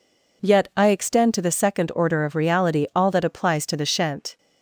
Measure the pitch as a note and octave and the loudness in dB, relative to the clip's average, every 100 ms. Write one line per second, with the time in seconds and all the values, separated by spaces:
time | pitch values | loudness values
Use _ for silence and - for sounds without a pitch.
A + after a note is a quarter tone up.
0 | _ _ _ _ F#3+ G3 - - G#3 G3 | _ _ _ _ 2 2 2 2 2 2
1 | - A#3 A#3 A3 F3 - G3+ - E3+ - | 0 2 2 0 -2 0 -2 0 -4 -2
2 | E3 D#3+ D3+ D#3 D#3+ F3 F3+ D#3 D3 F3+ | 0 0 -2 -2 0 0 0 0 -2 0
3 | F#3+ F3+ E3 - F#3 D#3 - D#3 D3 - | 0 0 -2 -2 -2 -2 -4 -4 -4 -2
4 | E3 C#3+ - - _ _ | -4 -6 -12 -18 _ _